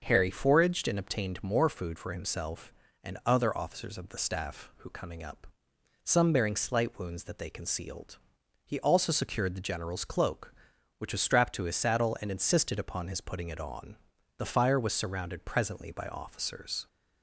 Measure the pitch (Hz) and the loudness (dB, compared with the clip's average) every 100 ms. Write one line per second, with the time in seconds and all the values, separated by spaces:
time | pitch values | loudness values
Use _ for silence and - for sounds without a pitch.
0 | - 107 92 - 139 147 180 175 - 101 | 4 4 4 2 6 6 6 2 -2 -2
1 | - - 95 92 95 110 156 - 87 82 | -4 -4 -2 -4 0 2 2 0 -6 -4
2 | 92 87 80 92 80 82 - - _ _ | -6 -6 -4 -4 -4 -6 -12 -20 _ _
3 | - 95 - 123 117 - 85 - 98 101 | -12 -4 2 4 4 0 -4 -6 -10 -10
4 | 90 - - 85 76 - - - - - | -10 -6 -2 -2 -4 -8 -18 -14 -14 -10
5 | 90 82 78 - - _ _ _ _ _ | -10 -8 -10 -12 -16 _ _ _ _ _
6 | - 170 170 147 107 104 - 120 120 - | 2 4 6 6 4 0 0 2 0 -2
7 | 90 87 - 87 80 - 85 - 85 82 | -8 -6 -8 -8 -8 -6 -4 -4 -4 -10
8 | - - _ _ _ _ _ 143 143 175 | -12 -20 _ _ _ _ _ 0 4 6
9 | - 156 123 - 95 92 95 85 85 87 | 4 0 0 0 -2 -2 -4 -4 -4 -4
10 | - - 127 - - - - _ _ _ | -4 2 2 0 -14 -20 -20 _ _ _
11 | 107 - - 123 120 - 87 - 117 117 | -6 -2 4 4 4 0 -2 0 2 2
12 | 117 113 104 95 - 170 - 101 - 92 | 2 0 -4 -2 2 2 2 -2 -4 -6
13 | 87 98 - 92 85 80 73 - - - | -4 -6 -6 -6 -6 -6 -8 -8 -12 -16
14 | _ _ _ _ - 123 123 135 113 - | _ _ _ _ 0 4 4 4 2 0
15 | 92 92 90 90 - - 104 92 85 - | -2 -4 -4 -6 -2 -2 -2 -4 -8 -8
16 | 87 - - - - - - - - _ | -6 -8 -10 -8 -8 -8 -10 -10 -10 _
17 | _ _ | _ _